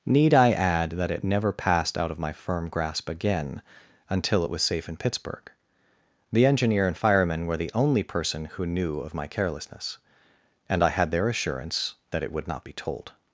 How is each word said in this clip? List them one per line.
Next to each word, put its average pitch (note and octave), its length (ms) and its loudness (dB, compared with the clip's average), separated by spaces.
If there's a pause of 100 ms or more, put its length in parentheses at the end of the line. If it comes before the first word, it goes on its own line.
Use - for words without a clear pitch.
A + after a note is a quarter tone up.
Need D3 280 6
I B2+ 180 8
add E2+ 400 0
that F2 200 -2
it E2 120 -4
never G2+ 280 2
passed F2 460 0
out E2+ 140 -2
of D#2+ 80 -8
my D#2 140 -4
firm E2+ 360 -4
grasp D#2+ 380 -4
again E2 540 -2 (480)
until F#2+ 340 2
it - 80 -2
was D#2+ 120 -4
safe - 260 -2
in D#2+ 80 -8
Pittsburgh? - 540 -6 (840)
The A2+ 140 6
engineer A2+ 420 4
and E2+ 80 0
fireman F2 500 2
were E2 120 -2
the E2 160 -4
only B2+ 280 2
person D#2+ 440 -4
who F2+ 200 -6
knew E2+ 340 -2
of D#2+ 140 -10
my D2+ 120 -6
carelessness, - 720 -6 (680)
and F2+ 140 2
I E2 80 4
had E2+ 200 0
their F2 180 0
assurance D2+ 680 -6 (160)
that D#2+ 100 -2
it - 100 -6
would D#2 160 -6
not D#2 160 -8
be - 80 -16
told. - 400 -8 (220)